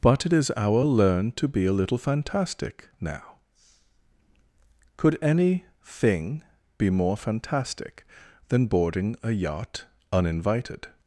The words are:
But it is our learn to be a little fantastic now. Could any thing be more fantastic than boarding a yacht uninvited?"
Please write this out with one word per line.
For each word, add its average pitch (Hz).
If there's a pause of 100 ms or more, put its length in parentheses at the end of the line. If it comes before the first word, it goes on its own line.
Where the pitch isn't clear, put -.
But 131
it 175
is 151
our 110
learn 107
to -
be 101
a 92
little 98
fantastic - (120)
now. - (1600)
Could 160
any 175 (160)
thing 104 (340)
be 101
more 92
fantastic - (420)
than 123
boarding 92
a 117
yacht 85 (260)
uninvited?" 92 (180)